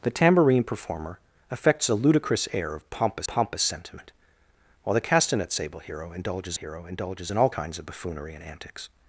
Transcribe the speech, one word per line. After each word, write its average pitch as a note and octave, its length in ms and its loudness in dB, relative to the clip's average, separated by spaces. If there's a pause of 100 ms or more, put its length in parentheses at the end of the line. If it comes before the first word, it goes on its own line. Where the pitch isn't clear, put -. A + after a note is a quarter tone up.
The A#2 80 0
tambourine D#3+ 520 6
performer E2 560 -8 (320)
affects - 360 2
a B2 60 2
ludicrous B2 600 4
air E2 200 -2
of D#2 160 -12
pompous - 380 -2
pompous A2+ 360 0
sentiment, - 500 -6 (720)
while G2+ 100 0
the A2+ 80 4
castanet A#2 520 2
sable D#2+ 260 -6
hero D#2+ 320 -10
indulges F2+ 460 -6
hero D#2+ 320 -8
indulges F#2 460 -8
in G2+ 80 0
all B2+ 120 6
kinds D#2+ 300 -4
of E2 80 -12
buffoonery D#2 480 -8
and D#2 100 -14
antics. - 460 -14 (200)